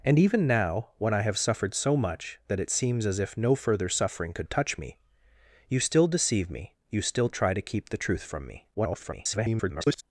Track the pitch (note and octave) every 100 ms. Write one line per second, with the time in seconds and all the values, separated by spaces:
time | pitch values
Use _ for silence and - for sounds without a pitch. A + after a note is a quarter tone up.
0 | C3 D3 G3 A#3 D3+ A#2 F2+ F2 - _
1 | A2 G#2 G#2+ G2+ - A2+ G2 - C#3 D3
2 | G2 E2 - - - G2 - - B2+ A#2+
3 | G#2+ F#2+ G2 - A#2 C3+ - G2+ F2+ -
4 | G2 - E2+ - E2 - - - C2+ -
5 | _ _ _ _ - - _ B2+ - D#3+
6 | E3+ E3 - G#2+ F2+ A#1 - _ _ G#2+
7 | - - - - F#2+ F#2+ - G#2 - G#2+
8 | - F2+ - D2+ C2 G1+ _ - F#2 -
9 | - - - G#2+ A2+ A2+ F#2+ D2 - -
10 | -